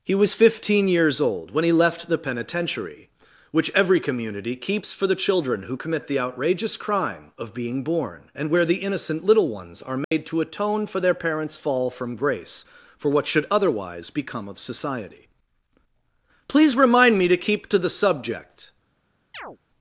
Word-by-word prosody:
He 190 Hz, -, -1 dB
was 205 Hz, -1 st, +7 dB
fifteen 215 Hz, -3 st, +3 dB
years 165 Hz, -7 st, +2 dB
old 80 Hz, +2 st, -3 dB
when 155 Hz, +8 st, -1 dB
he 170 Hz, -, +2 dB
left 170 Hz, 0 st, +1 dB
the 165 Hz, -, +1 dB
penitentiary 155 Hz, +4 st, -6 dB, 0.4 s
which 160 Hz, 0 st, +1 dB
every 190 Hz, -2 st, +4 dB
community 115 Hz, -3 st, -6 dB
keeps 195 Hz, +10 st, -2 dB
for 195 Hz, -, -2 dB
the 190 Hz, -, +1 dB
children 170 Hz, -, -1 dB
who 125 Hz, +6 st, -8 dB
commit 160 Hz, +3 st, -6 dB
the 140 Hz, -1 st, -2 dB
outrageous 140 Hz, -, 0 dB
crime 95 Hz, -, -4 dB
of 115 Hz, -1 st, -11 dB
being 125 Hz, +2 st, -6 dB
born, 165 Hz, +1 st, -4 dB
and 150 Hz, +2 st, -6 dB
where 175 Hz, 0 st, +3 dB
the 175 Hz, +3 st, -1 dB
innocent 180 Hz, -4 st, +1 dB
little 220 Hz, +1 st, +4 dB
ones 90 Hz, -5 st, -8 dB
are 130 Hz, 0 st, -8 dB
made 155 Hz, +2 st, -4 dB
to 165 Hz, 0 st, -3 dB
atone 210 Hz, +6 st, -3 dB
for 190 Hz, -2 st, -6 dB
their 180 Hz, -1 st, +2 dB
parents' 155 Hz, -2 st, -4 dB
fall 130 Hz, -4 st, -3 dB
from 120 Hz, -1 st, -9 dB
grace -, -, -2 dB, 0.4 s
for 145 Hz, -, -2 dB
what 145 Hz, 0 st, +1 dB
should 155 Hz, -2 st, +1 dB
otherwise 100 Hz, -, -1 dB
become 125 Hz, -7 st, -8 dB
of 100 Hz, -, -13 dB
society? -, -, -2 dB, 1.2 s
Please 290 Hz, -2 st, +5 dB
remind 245 Hz, -4 st, +6 dB
me 180 Hz, -2 st, +3 dB
to 180 Hz, 0 st, +3 dB
keep 210 Hz, +3 st, -2 dB
to 200 Hz, -, +1 dB
the 180 Hz, -1 st, -2 dB
subject! 145 Hz, -, +2 dB
160 Hz, 170 wpm, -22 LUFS, 125-190 Hz, 1.2 s, was